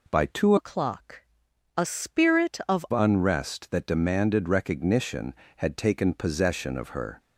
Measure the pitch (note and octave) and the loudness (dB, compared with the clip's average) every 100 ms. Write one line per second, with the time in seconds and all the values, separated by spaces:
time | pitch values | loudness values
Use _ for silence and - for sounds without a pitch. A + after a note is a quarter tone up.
0 | _ E2 D2 - G#3 G3+ - - C3+ G2+ | _ 0 0 2 4 4 2 -4 -4 -6
1 | _ - _ _ _ _ _ - F3 - | _ -20 _ _ _ _ _ -4 -4 -6
2 | - - E4 E4 E4+ - - F#3+ - A#2+ | -6 2 4 4 0 -4 -2 -2 0 2
3 | G#2+ G2+ F#2 D#2+ C#2 - - F2+ - E2 | 4 4 4 0 -4 -12 -4 -4 0 0
4 | F2 F#2 G#2+ G#2 E2+ F#2+ - D2+ E2+ A#2+ | 2 2 2 0 2 0 0 -2 2 0
5 | - C2 B1 - - _ E2 C#2+ A2 G2 | 0 -8 -8 -12 -20 _ -6 0 -2 2
6 | G2 D#2+ F2+ D2+ F2+ E2 C2+ C2 B1 C#2 | 0 0 -4 0 0 0 -6 -6 -8 -8
7 | A1+ - _ | -8 -12 _